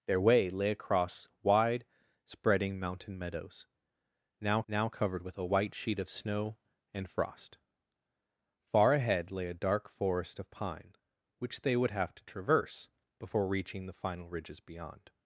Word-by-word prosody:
Their 95 - +3
way 110 -1 +7
lay 100 +3 +1
across 90 -3 0 0.2
wide 115 +4 +5 0.4
spreading 95 -1 +1
mountain 95 +2 -6
meadows, 90 -1 -8 0.7
now 105 +1 +2
now 105 +1 +1
covered 95 -5 -2
with 90 +1 -10
a 90 - -3
white 100 +2 +2
sheet 105 -3 -2
of 95 -1 -3
snow 105 +2 -3 0.4
and 95 -2 -6
frost; - - -5 1.0
far 105 +5 +6
ahead 105 - +2
lay 95 -2 -4
a 90 +1 -8
dark 100 +2 +2
forest 90 -2 -2
of - - -11
pine - - -8 0.4
which 125 -2 -6
they 130 -4 +2
would 125 -1 +3
have 100 -2 -2
to - - -23
traverse - - +1 0.3
before 105 -3 0
reaching 95 0 -3
the 95 - -10
final 90 -2 -6
ridges 85 -2 -9
beyond. 85 -2 -14
95 Hz, 155 wpm, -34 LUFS, 90-105 Hz, 1.0 s, way